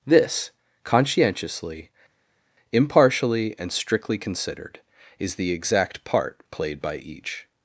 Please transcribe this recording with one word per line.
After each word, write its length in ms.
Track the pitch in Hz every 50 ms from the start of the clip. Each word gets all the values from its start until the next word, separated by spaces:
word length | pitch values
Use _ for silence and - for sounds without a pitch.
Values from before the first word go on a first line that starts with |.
| _
This, 440 | 135 160 160 139 - - - - - _ _ _ _ _ _ _
conscientiously, 1080 | - - 120 139 135 - - 151 104 90 - - 80 - - - 82 80 80 78 _ _ _ _ _ _ _ _ _ _ _ _ _ _ _ _ _ -
impartially 800 | 113 143 143 - 165 139 123 - - - 120 117 113 110 110 -
and 140 | - 87 92
strictly 460 | - - - - 113 107 - - 110
considered, 640 | 104 - 104 92 - - - - - - - - - _ _ _ _ - - _
is 180 | _ 98 92 -
the 160 | - 92 90
exact 520 | 90 85 82 - 110 98 92 - - - _
part 400 | - - 104 67 64 - _ - _
played 300 | - - 80 76 73 73
by 160 | 76 76 76
each. 500 | 71 65 76 76 - - - - - - _ _ _